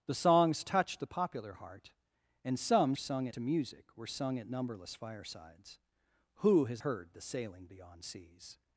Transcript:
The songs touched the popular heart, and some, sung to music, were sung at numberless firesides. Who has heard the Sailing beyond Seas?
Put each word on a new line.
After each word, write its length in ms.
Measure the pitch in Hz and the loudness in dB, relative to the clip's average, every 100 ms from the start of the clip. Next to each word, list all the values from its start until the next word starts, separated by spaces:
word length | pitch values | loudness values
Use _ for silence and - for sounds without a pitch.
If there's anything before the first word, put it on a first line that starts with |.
| - | -4
The 80 | |
songs 480 | 131 180 170 165 151 | 2 8 8 8 2
touched 360 | - 196 175 - | 2 2 2 -4
the 80 | 143 | -8
popular 460 | - 180 131 104 | -4 -4 -4 -12
heart, 400 | 92 90 98 - _ _ _ _ _ | -14 -16 -16 -20 _ _ _ _ _
and 140 | 127 127 | -4 -2
some, 380 | - 226 139 139 | 4 4 4 0
sung 320 | - 135 127 | -2 -4 -4
to 80 | 123 | -6
music, 560 | 120 160 127 - _ - | -2 0 -2 -10 _ -14
were 100 | 113 | -12
sung 320 | - 135 127 | -6 -4 -4
at 100 | 104 | -6
numberless 460 | 127 127 104 87 | -6 -6 -8 -12
firesides. 840 | - 113 107 92 98 82 82 - - _ _ _ _ _ | -12 -12 -12 -14 -14 -16 -20 -20 -20 _ _ _ _ _
Who 300 | _ 208 185 | _ 4 4
has 160 | 120 117 | 4 -4
heard 300 | 147 107 85 | -6 -6 -10
the 80 | 85 | -16
Sailing 460 | - 135 113 92 90 | -8 -8 -8 -12 -18
beyond 380 | 95 90 87 | -20 -20 -16
Seas? 540 | - 101 85 85 - - _ | -14 -14 -18 _ -20 -20 _